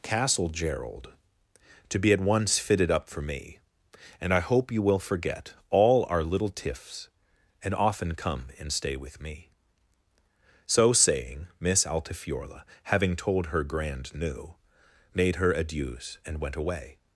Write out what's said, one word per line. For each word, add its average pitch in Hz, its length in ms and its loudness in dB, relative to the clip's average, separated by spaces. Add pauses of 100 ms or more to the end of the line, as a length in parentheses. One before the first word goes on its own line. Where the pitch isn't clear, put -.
Castle 110 480 0
Gerald 65 640 -6 (760)
to 101 100 0
be 104 140 6
at 95 80 4
once 104 360 2
fitted 92 320 4
up 82 200 0
for - 120 -8
me, 71 380 -8 (640)
and 92 120 0
I 90 60 4
hope 123 320 2
you 110 100 2
will 98 160 4
forget 85 560 -4 (160)
all 110 360 6
our 85 180 0
little 92 260 0
tiffs, - 600 -10 (520)
and 98 140 -4
often 101 400 0
come 65 320 -6 (100)
and 76 140 -10
stay 69 240 -4
with 67 240 -14
me." 76 320 -14 (1120)
So 120 280 6
saying, 71 540 2 (120)
Miss 90 260 2
Altifiorla, - 800 -6 (200)
having 92 340 2
told 92 300 -2
her 80 180 -2
grand 71 500 -6
new, 73 400 -6 (580)
made 90 220 2
her 90 180 2
adieus 73 720 -6
and 76 140 -6
went 71 160 -6
away. 78 420 -6 (180)